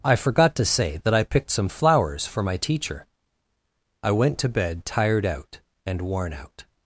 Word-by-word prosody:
I 130 - +5
forgot 140 +7 +3
to 125 - 0
say 80 -2 +1
that 110 - +2
I 110 -1 +5
picked 140 +4 -1
some 100 -4 0
flowers 110 - +2
for 110 - -5
my 95 -2 -2
teacher. 120 - -3 1.0
I 105 - -2
went 120 +8 +2
to 135 - 0
bed 85 -7 -3
tired 110 0 0
out 75 -5 -8 0.3
and 95 -2 -5
worn 90 -2 -4
out." 75 - -16
105 Hz, 185 wpm, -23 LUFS, 85-125 Hz, 1.0 s, I